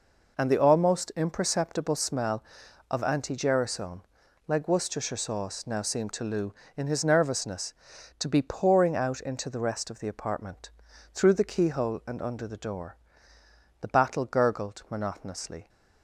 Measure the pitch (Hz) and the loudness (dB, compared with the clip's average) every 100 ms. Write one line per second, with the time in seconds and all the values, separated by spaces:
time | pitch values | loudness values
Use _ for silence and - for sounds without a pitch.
0 | _ _ _ - 131 135 143 156 175 180 | _ _ _ -4 2 6 8 8 6 2
1 | - - 160 - 180 185 165 170 156 151 | -2 -2 -2 -2 -2 0 -2 -4 -2 -2
2 | - 135 113 110 _ - - _ _ 127 | -2 -2 0 -2 _ -20 -20 _ _ -2
3 | 120 143 - 127 143 131 120 - 92 90 | 0 -2 -4 -2 2 2 2 -4 -8 -12
4 | _ _ _ _ - 151 147 175 - 147 | _ _ _ _ -4 -2 2 0 0 -6
5 | - 120 - 107 95 - - 110 104 120 | -6 -6 -4 -4 -4 -8 -4 -4 -2 -4
6 | 107 - 113 107 101 - - - 139 147 | -4 -6 -4 -2 -4 -8 -16 -6 -2 0
7 | 156 160 147 127 113 92 - _ - - | 4 4 4 -2 -6 -8 -10 _ -20 -20
8 | - _ 147 147 - - 190 190 175 131 | -20 _ 0 0 0 0 4 6 6 2
9 | 131 131 131 131 139 123 117 110 - 113 | -2 -2 -6 -8 -6 -2 -2 -2 -10 -8
10 | 107 - 113 104 101 95 - - - - | -8 -6 -4 -4 -6 -14 -20 -20 -20 -20
11 | - - 190 190 208 - 170 139 117 113 | -16 4 4 4 0 0 0 0 -2 -4
12 | - 123 120 120 110 107 113 95 85 - | -8 -6 -6 -6 -10 -8 -6 -6 -8 -14
13 | _ _ _ - _ _ _ _ 113 131 | _ _ _ -20 _ _ _ _ 2 4
14 | 131 - 127 131 123 110 104 - - 110 | 4 0 0 4 4 2 -8 -10 -10 -6
15 | 104 - 98 92 - 82 - _ _ _ | -6 -6 -12 -12 -12 -14 -16 _ _ _